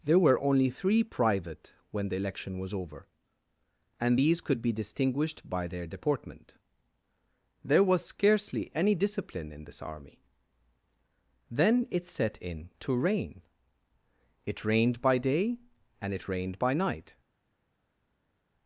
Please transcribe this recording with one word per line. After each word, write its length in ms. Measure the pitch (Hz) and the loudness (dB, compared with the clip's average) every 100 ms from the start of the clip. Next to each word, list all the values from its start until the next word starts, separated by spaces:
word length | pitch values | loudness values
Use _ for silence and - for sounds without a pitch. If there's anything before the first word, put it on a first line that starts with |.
There 160 | 143 180 | 4 4
were 200 | 160 131 | 6 4
only 300 | 139 135 131 | 4 4 2
three 340 | - 185 220 | 0 2 2
private 720 | 220 - 113 101 85 80 - _ _ | 0 2 2 2 -4 -12 -16 _ _
when 180 | 104 101 | -4 -2
the 60 | |
election 420 | 95 98 - - 92 | -2 -2 -6 -8 -6
was 140 | 95 | -4
over, 340 | 98 87 73 - _ _ _ _ _ _ _ _ _ | -4 -6 -10 -18 _ _ _ _ _ _ _ _ _
and 180 | 120 | 0
these 260 | 123 147 165 | 2 2 0
could 220 | - 127 | 0 -2
be 100 | 117 | 0
distinguished 760 | 107 107 - 135 131 156 - - | -2 -6 -2 -2 0 -4 -6 -6
by 180 | 92 87 | -4 -4
their 200 | 87 85 | -6 -8
deportment. 720 | 90 151 143 87 65 - _ _ _ _ _ _ _ _ _ _ _ | -4 -2 -2 -6 -14 -20 _ _ _ _ _ _ _ _ _ _ _
There 180 | 120 156 | 2 4
was 220 | 196 180 | 4 2
scarcely 680 | - - 202 214 - 123 95 | 0 0 2 2 0 -4 -4
any 200 | - 196 | 0 0
discipline 560 | 180 202 - - 90 78 | 2 0 -2 -6 -8 -8
in 140 | 76 | -10
this 180 | 71 - | -12 -10
army. 380 | - 78 71 - _ _ _ _ _ _ _ _ _ _ _ _ _ | -8 -10 -14 -20 _ _ _ _ _ _ _ _ _ _ _ _ _
Then 360 | 120 190 247 - | 2 4 4 2
it 160 | 175 - | -4 -4
set 300 | - 110 - | -2 -2 -2
in 320 | 87 80 85 _ | -8 -8 -10 _
to 140 | - | -2
rain. 480 | 123 160 208 87 85 _ _ _ _ _ _ _ _ _ _ - | 0 0 0 -4 -10 _ _ _ _ _ _ _ _ _ _ -8
It 180 | - | -4
rained 360 | 107 110 120 120 | 2 4 4 2
by 180 | 131 131 | 2 2
day 420 | 131 151 220 240 - _ _ _ | 2 0 -2 -4 -12 _ _ _
and 120 | 117 | -6
it 140 | 95 - | -4 -4
rained 320 | 92 92 92 | -4 -4 -2
by 140 | 123 | 0
night. 420 | 143 190 80 - - _ _ _ _ _ _ _ _ _ _ _ _ _ _ | 0 -2 -4 -12 -20 _ _ _ _ _ _ _ _ _ _ _ _ _ _